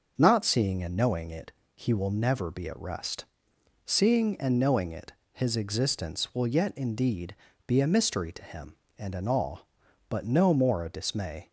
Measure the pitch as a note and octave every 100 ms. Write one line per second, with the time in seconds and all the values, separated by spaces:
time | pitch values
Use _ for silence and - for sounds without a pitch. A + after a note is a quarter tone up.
0 | _ - E3 A3+ - B2+ G2+ F#2 F2 F2+
1 | B2 E2+ E2 E2 - _ _ _ - G#2+
2 | G2 G#2 A#2+ C3 F2 F2+ E2 - F#2 E2+
3 | - - - _ _ _ _ _ - -
4 | G#3 A#3+ A3 G3 C3 B2 C3+ B2 F2 D#2+
5 | - - _ - B2 A2+ G2 G#2+ C#3 -
6 | D#2+ D#2+ - B2 A#2+ C#3 G3+ - B2+ A2
7 | B2+ F#2 F2 - - _ - B2 C#3 G#3+
8 | - - E2 - - E2+ C#2+ - _ -
9 | G2 F#2 G2+ C3 C#2+ - _ _ _ _
10 | _ G#2+ G#2 C#3 F#3+ D3 B2+ F#2 E2+ -
11 | - G#2+ F2+ D#2 -